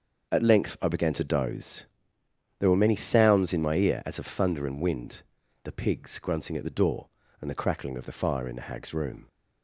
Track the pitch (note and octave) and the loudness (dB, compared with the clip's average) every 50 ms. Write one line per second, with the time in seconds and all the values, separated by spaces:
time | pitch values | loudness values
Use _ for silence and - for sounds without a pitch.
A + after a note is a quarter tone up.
0 | _ _ _ _ _ _ F2+ - A2+ A2+ A2+ G2+ D#2+ - - - - F2 D#2+ E2 | _ _ _ _ _ _ 0 2 6 6 6 6 4 0 -6 -4 -2 -2 0 2
1 | E2+ D#2+ D2 - D2 C#2 D#2+ D2 C2 A#1 A1 G#1+ - - - - - _ _ _ | 0 0 0 -2 -2 0 0 0 0 -2 -4 -6 -6 -6 -6 -6 -8 _ _ _
2 | _ _ _ _ _ _ _ _ _ _ _ _ G2+ F#2+ F#2 F#2+ G#2 A2 A2 - | _ _ _ _ _ _ _ _ _ _ _ _ 2 4 4 6 4 4 4 2
3 | - - - A#2 A2 A2 G#2 G2 F#2 F2 F#2 E2 D#2 D2+ D#2 F2 G2+ F2+ C2+ G#1+ | 2 4 6 6 6 6 6 4 4 0 0 0 0 0 0 2 2 0 0 -2
4 | - - - - D2+ - - - G2 F#2 E2+ D2 C#2+ C#2 C2+ C#2+ E2 F2+ D#2 B1 | -6 -6 -8 -6 -8 -8 -2 -2 0 0 0 -2 -4 -6 -4 -2 -2 -2 -2 -4
5 | A#1 - - - _ _ _ _ _ _ _ _ _ - - - - G#2+ E2+ C2 | -6 -12 -16 -18 _ _ _ _ _ _ _ _ _ -12 -10 -4 -2 -2 -2 -2
6 | - - - - - F#2 E2+ D#2+ - - D#2+ C#2+ - D#2+ - - G2 E2 B1 - | -4 -8 -8 -6 -2 -2 -4 -2 -4 -6 -6 -6 -6 -6 0 2 2 2 0 -4
7 | - _ _ _ _ _ _ _ D2 C#2+ C#2 - - F#2+ E2 - - C#2 C2 B1+ | -10 _ _ _ _ _ _ _ -8 -8 -8 -2 -2 -2 -2 -2 -6 -8 -8 -8
8 | B1+ - - - F#2 E2 C#2+ C2 B1+ B1 A#1+ B1 A#1+ - B1 A1 - - - D#2 | -10 -12 -6 -2 -2 -2 0 -2 -4 -6 -8 -10 -10 -10 -12 -10 -10 -6 -4 -4
9 | D2+ C2 G#1+ G#1 G#1+ A1+ _ _ _ _ _ _ | -4 -4 -6 -12 -18 _ _ _ _ _ _ _